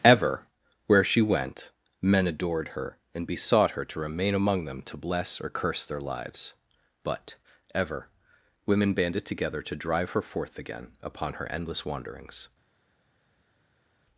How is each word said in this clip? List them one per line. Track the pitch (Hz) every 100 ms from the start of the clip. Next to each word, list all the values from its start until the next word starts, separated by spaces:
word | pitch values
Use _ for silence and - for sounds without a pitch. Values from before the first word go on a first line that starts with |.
Ever, | 120 120 76 67 - _ _ _ -
where | 101
she | 90 120
went, | 107 87 65 - - _ _ _
men | 95 98
adored | 90 78 90 80 76
her | - 67 - _
and | 87 85
besought | 87 - 113 95
her | -
to | 71 -
remain | 76 78 98
among | 98 101 95
them | 76 65
to | - 73
bless | 85 87 90 -
or | 76
curse | - 87 76
their | - 73
lives. | 71 62 - - - - _ _ _ _
But, | - 62 - - _ _ _
ever, | - 85 71 - _ _ _ _ _
women | - 101 101
banded | 95 87 85
together | - 80 80 76
to | -
drive | 76 82 82 87
her | 110
forth | - 87 - -
again | - 57 62 -
upon | - - 73
her | - -
endless | 80 82 80
wanderings. | - 69 58 67 67 - - _ _ _ _ _ _ _ _ _ _ _ _ _ _ _ _